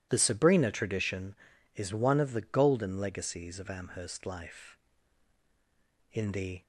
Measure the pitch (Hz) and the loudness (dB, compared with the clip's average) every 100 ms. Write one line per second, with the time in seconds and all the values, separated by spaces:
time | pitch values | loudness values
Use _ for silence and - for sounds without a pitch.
0 | _ 120 - 107 160 190 117 - 101 95 | _ 2 2 6 6 8 4 0 -4 -2
1 | - 95 95 - - _ _ - 98 107 | -2 -4 -10 -14 -20 _ _ -10 -6 0
2 | 123 143 147 117 98 135 143 127 98 95 | 2 4 2 -4 -2 4 4 4 -2 -4
3 | 101 90 - 90 85 90 92 95 85 - | -6 -6 -8 -10 -12 -12 -10 -10 -10 -12
4 | 87 - 98 90 82 - - - _ _ | -12 -10 -10 -10 -12 -18 -20 -20 _ _
5 | _ _ _ _ _ _ _ _ _ _ | _ _ _ _ _ _ _ _ _ _
6 | _ 117 104 98 95 90 | _ -4 -2 -4 -6 -8